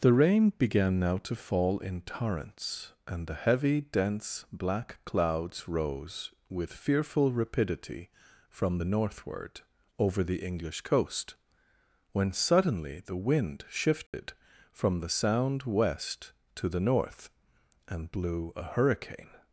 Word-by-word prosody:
The 125 -2 +9
rain 195 - +8
began 100 - +3
now 90 0 +2
to 115 +4 -5
fall 90 -2 +1
in 95 -2 -6
torrents, 95 - -5
and 85 -2 -7
the 80 - -6
heavy, 140 - +3
dense, 105 -6 -2
black 95 +6 -4
clouds 85 0 -1
rose, 75 -5 -4 0.2
with 85 -3 -5
fearful 145 -1 +2
rapidity, 115 - -2 0.4
from 90 -2 -1
the 85 - -2
northward, 105 +2 -3 0.4
over 95 -1 +3
the 90 +1 -2
English 85 -4 -6
coast, - - +1 0.8
when 100 -1 +2
suddenly 95 - +3
the 90 - -7
wind 110 - 0
shifted - - -1 0.4
from 90 -4 0
the 85 - -7
sound 130 +8 +2
west 110 -1 0 0.2
to - - -2
the - - -2
north, - - +1 0.6
and 80 -1 -7
blew 85 -3 -4
a - - -8
hurricane. - - 0
95 Hz, 125 wpm, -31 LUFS, 85-120 Hz, 0.8 s, The